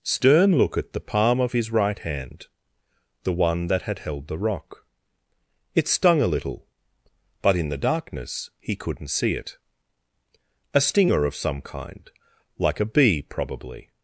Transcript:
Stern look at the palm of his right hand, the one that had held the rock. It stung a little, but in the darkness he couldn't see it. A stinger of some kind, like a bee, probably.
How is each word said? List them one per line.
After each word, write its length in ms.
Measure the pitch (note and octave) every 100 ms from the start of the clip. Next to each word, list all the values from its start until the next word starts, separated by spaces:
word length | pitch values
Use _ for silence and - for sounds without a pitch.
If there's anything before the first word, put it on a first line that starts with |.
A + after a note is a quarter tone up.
Stern 540 | - - B2 D#3 G3 D#3
look 200 | F#2+ E2+
at 160 | -
the 60 | -
palm 400 | - G#2 A2+ B2
of 140 | B2+
his 200 | A#2+ A2
right 280 | A2+ G2+ G2+
hand, 480 | E2+ D2 B1+ C2+ - _ _ _ _ _ _ _
the 100 | -
one 340 | F2 E2+ E2+ F2
that 140 | F#2
had 180 | - G2+
held 280 | E2 D2 D2
the 100 | D#2+
rock. 480 | G#2+ F2 _ - _ _ _ _ _ _ _ _ _ -
It 120 | -
stung 340 | - F#3 E3
a 60 | G#2
little, 380 | D2 - A#1 _ _ _ _ _ _ _ _
but 140 | G2+ F2+
in 140 | D2+
the 80 | C#2+
darkness 720 | A#2 D#3+ - C#2 A#1+ - - _
he 160 | - G#2
couldn't 320 | - D2+ D2
see 260 | - A#2+
it. 240 | C2+ - - _ _ _ _ _ _ _ _ _ _ _
A 60 | C#3+
stinger 460 | - G3+ F3 E2+ D2
of 100 | -
some 260 | D#2 C#2+
kind, 480 | - C#2+ C#2 - - _ _ _ _ -
like 220 | D#2+ -
a 60 | G#2+
bee, 360 | D3 D3 D#2
probably. 680 | - - C2+ B1+ B1+ A#1 - _